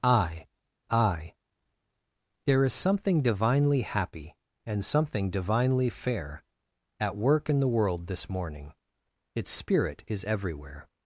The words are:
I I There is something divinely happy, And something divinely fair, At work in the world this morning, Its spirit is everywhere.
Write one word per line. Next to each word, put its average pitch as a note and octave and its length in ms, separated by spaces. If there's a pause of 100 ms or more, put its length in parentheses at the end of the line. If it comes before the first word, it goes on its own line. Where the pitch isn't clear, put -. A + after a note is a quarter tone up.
I F#2+ 440 (420)
I F#2 460 (1120)
There C3+ 180
is C3 80
something F#3+ 480
divinely B2+ 600
happy, E2+ 540 (300)
And G#2 180
something A2 460
divinely A#2 640
fair, D#2+ 520 (560)
At G2 180
work C#3+ 340
in C#3+ 80
the C3+ 80
world G2 400
this F2 200
morning, D#2 460 (600)
Its - 160
spirit G#2+ 560
is G#2 180
everywhere. D2+ 600 (180)